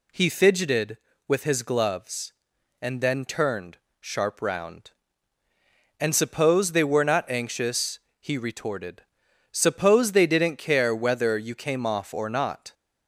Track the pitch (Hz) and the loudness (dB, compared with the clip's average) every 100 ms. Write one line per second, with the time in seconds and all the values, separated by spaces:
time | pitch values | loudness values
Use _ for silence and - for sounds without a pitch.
0 | _ - 180 - 190 185 170 120 107 110 | _ 0 0 6 4 4 -2 -2 -2 -10
1 | _ _ - 139 156 131 120 120 107 92 | _ _ -4 -2 0 -2 -2 0 0 -2
2 | - - - _ _ _ _ _ 123 127 | -10 -12 -12 _ _ _ _ _ -8 -2
3 | 127 135 131 - 147 110 87 - _ _ | 0 0 -6 -2 0 -2 -8 -20 _ _
4 | - - 104 - 107 90 82 85 - _ | -8 -2 -2 -2 -4 -4 -8 -16 -20 _
5 | _ _ _ _ _ _ _ _ _ _ | _ _ _ _ _ _ _ _ _ _
6 | 151 151 151 - 160 180 190 165 147 147 | -2 0 -2 2 4 4 2 0 2 2
7 | 147 165 - 123 120 - 120 123 - - | 4 0 0 -6 -6 -4 -4 -2 -6 -8
8 | _ _ - 143 117 - 113 98 90 85 | _ _ -6 -6 -6 -8 -8 -8 -10 -14
9 | _ _ _ _ _ - 170 - 196 220 | _ _ _ _ _ 0 0 4 4 6
10 | 233 196 170 160 170 143 - 143 120 113 | 4 4 4 4 2 -2 0 2 2 0
11 | 120 123 117 110 113 117 143 131 117 104 | 0 0 0 0 -4 -8 -6 -4 -2 -4
12 | 98 87 110 123 127 - - _ _ _ | -6 -8 -4 -4 -4 -6 -16 _ _ _